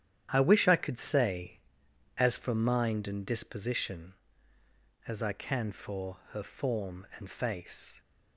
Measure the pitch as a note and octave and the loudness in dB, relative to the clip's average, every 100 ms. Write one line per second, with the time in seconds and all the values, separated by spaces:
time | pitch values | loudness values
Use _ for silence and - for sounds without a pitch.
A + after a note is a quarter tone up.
0 | _ _ - C3+ C3+ G#3 - E3+ - B2 | _ _ 0 2 6 6 6 4 2 -4
1 | - C#3+ A2+ F2+ F2+ - _ _ _ _ | 2 4 4 0 -8 -14 _ _ _ _
2 | _ - B2+ - - A2 A#2 B2 A#2 G#2+ | _ 2 2 2 -2 2 2 2 2 0
3 | G2+ G2+ G2 A2+ - G#2 G#2+ B2 - F2+ | -2 -4 -2 -4 -4 -6 -4 -2 -4 -8
4 | F2 - _ _ _ _ _ _ _ _ | -12 -20 _ _ _ _ _ _ _ _
5 | - G#2+ A2 - - C3 G#2+ - - G2 | -8 -4 -4 -4 -4 -2 -2 -6 -6 -6
6 | F#2 F#2 - G#2+ G2+ - C3+ A2+ G2 F2+ | -6 -10 -10 -10 -10 -4 0 0 -2 -8
7 | F#2+ - G2 - A#2+ F#2 - - - - | -12 -14 -14 -4 -4 -4 -8 -10 -10 -14
8 | _ _ _ | _ _ _